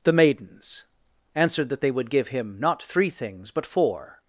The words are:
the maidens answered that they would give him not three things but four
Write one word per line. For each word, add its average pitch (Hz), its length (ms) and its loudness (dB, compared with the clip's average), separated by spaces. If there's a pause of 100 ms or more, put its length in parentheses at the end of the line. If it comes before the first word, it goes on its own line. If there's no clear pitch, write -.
the 165 100 4
maidens 147 720 2 (500)
answered 156 340 0
that 135 120 -6
they 139 100 2
would 123 200 -4
give 135 180 2
him 110 300 -6
not 151 240 -2
three 185 280 0
things 98 420 -10
but 156 140 -4
four 110 520 -2 (120)